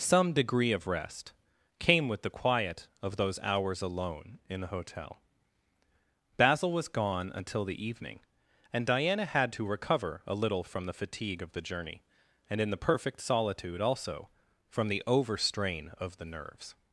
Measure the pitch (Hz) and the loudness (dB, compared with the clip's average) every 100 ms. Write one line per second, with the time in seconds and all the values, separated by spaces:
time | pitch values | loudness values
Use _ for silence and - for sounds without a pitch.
0 | - 185 180 147 123 123 120 98 92 85 | 6 6 6 2 2 2 2 2 0 -2
1 | - - - _ _ _ _ _ - 170 | -4 -12 -16 _ _ _ _ _ 6 6
2 | 139 104 101 - 127 120 95 85 - _ | 4 -2 -4 0 2 2 0 -6 -14 _
3 | 98 98 98 92 101 101 95 92 92 90 | -6 0 0 0 0 0 0 -2 -2 -2
4 | 90 76 95 110 _ 95 90 98 85 - | -4 -4 -12 -20 _ -6 -4 -6 -6 -10
5 | 78 - _ _ _ _ _ _ _ _ | -10 -14 _ _ _ _ _ _ _ _
6 | _ _ _ - 123 147 180 170 160 123 | _ _ _ 6 6 6 2 0 -2 0
7 | 104 92 92 92 95 113 98 - 107 117 | 0 0 -2 -6 -4 -2 -2 -4 -6 -6
8 | 67 53 _ _ _ _ _ 120 120 123 | -10 -12 _ _ _ _ _ -2 2 2
9 | 160 202 190 143 127 - 104 104 - 156 | 2 0 2 2 2 0 -2 -2 2 2
10 | 87 73 - 98 110 95 87 98 90 - | 2 -6 -4 0 2 0 -2 -4 -6 -6
11 | 101 - 107 90 87 87 82 90 80 - | -8 -4 -6 -4 -6 -8 -6 -6 -6 -12
12 | _ _ _ _ _ 104 107 98 - 143 | _ _ _ _ _ 0 0 2 2 2
13 | 135 - - 120 110 95 - 90 110 135 | 0 -6 0 2 2 -2 -6 0 0 0
14 | - 76 - _ _ _ _ - 107 101 | -4 -8 -10 _ _ _ _ -2 0 0
15 | - 131 117 101 - - 98 82 76 - | 2 2 2 0 0 0 -2 -2 -8 -8
16 | 92 - 80 80 73 - - - _ | -8 -8 -10 -10 -10 -14 -18 -18 _